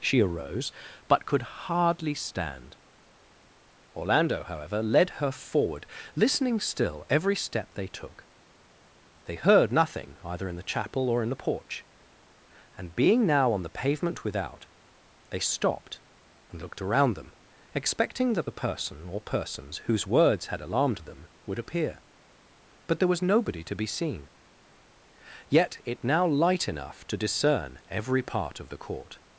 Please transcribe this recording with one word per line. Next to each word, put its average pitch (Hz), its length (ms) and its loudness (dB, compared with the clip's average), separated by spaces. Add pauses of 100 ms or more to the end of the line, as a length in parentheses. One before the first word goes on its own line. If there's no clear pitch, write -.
She - 180 4
arose, 85 520 0 (360)
but - 200 4
could 139 140 2
hardly 165 720 0
stand. 71 600 -6 (1160)
Orlando 101 500 2
however 85 380 -4
led 131 300 4 (100)
her 139 100 0
forward, 90 540 -2 (300)
listening 247 440 2
still 78 500 -2
every 175 260 2
step - 380 -6
they 95 160 -6
took. - 360 -14 (1000)
They 85 100 -4
heard 147 380 6
nothing 120 500 0
either 87 240 -4
in 90 80 -4
the 87 80 -8
chapel 127 460 -2
or 120 120 2
in 113 80 -2
the 131 60 -2
porch; - 500 -4 (920)
and 85 180 -10
being 202 300 4
now 139 260 4
on 95 120 0
the - 100 -8
pavement 151 500 -2
without, 95 440 -4 (600)
they 95 100 -4
stopped - 600 -2 (520)
and 87 100 -10
looked - 180 -12
around 110 360 2
them, 69 180 -14 (400)
expecting 233 600 0
that 185 120 0
the - 80 -4
person 80 580 -4
or 98 120 -4
persons - 640 -4
whose 110 220 2
words 120 400 4
had 82 140 -6
alarmed 107 460 0
them - 220 -16 (160)
would 98 120 -4
appear: 123 440 -4 (880)
but 160 100 2
there 180 160 6
was 170 80 -2
nobody 180 400 2
to 92 140 -6
be 107 100 -2
seen, 104 420 -4 (1160)
yet 170 380 4
it 120 180 -6
now 160 240 4
light 165 400 2
enough 73 400 -8
to 104 100 -2
discern 95 680 0
every 127 360 -2
part 87 360 -4
of 71 80 -12
the 71 100 -10
court. - 420 -10 (200)